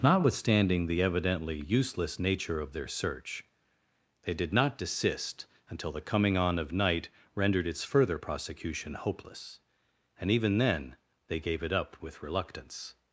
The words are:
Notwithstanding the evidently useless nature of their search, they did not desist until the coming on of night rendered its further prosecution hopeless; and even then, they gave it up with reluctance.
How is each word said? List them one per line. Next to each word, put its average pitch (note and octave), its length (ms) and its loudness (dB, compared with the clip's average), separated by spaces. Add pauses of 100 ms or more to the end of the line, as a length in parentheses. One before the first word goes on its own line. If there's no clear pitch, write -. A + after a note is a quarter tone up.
Notwithstanding G#2+ 840 4
the E2+ 160 2
evidently E2+ 600 0
useless F#2 540 0
nature F2+ 420 0
of C#2+ 140 -6
their C#2+ 140 -6
search, - 580 -6 (800)
they F2 100 -2
did D#2+ 180 -2
not B2+ 260 2
desist - 680 -2 (240)
until - 220 -6
the D2+ 100 -6
coming G2+ 360 2
on F2+ 200 2
of D2+ 140 -4
night F2 380 0 (260)
rendered G2 320 2
its E2 160 -4
further A#2+ 340 2
prosecution D2+ 800 -6
hopeless; - 640 -8 (600)
and F2+ 120 -2
even A2 260 2
then, E2+ 380 0 (320)
they E2 140 -4
gave D#2+ 220 -4
it E2 100 -2
up F2+ 280 -4
with C#2+ 220 -12
reluctance. D2+ 720 -8 (180)